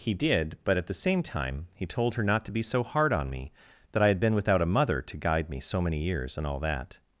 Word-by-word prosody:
"He 115 -3 -1
did, 80 -3 +1
but 95 -1 +3
at 90 -1 -2
the - - -4
same 185 -1 +2
time 75 - -5
he 95 - -6
told 120 +6 -1
her 115 - 0
not 105 +2 +2
to - - -10
be 115 +2 -1
so 120 +3 +1
hard 155 +5 +2
on 70 -4 -1
me 65 +1 -9 0.4
that 110 - +1
I 105 - +8
had 100 -3 +4
been 110 +3 +3
without 100 -2 +3
a 85 - +2
mother 85 - +2
to - - -9
guide 80 +1 0
me 70 -5 -8
so 75 +7 -1
many 85 -3 -1
years, 75 -6 -3
and 75 - -3
all 70 -1 -4
that." 75 -5 -4
90 Hz, 275 wpm, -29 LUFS, 75-110 Hz, 0.4 s, I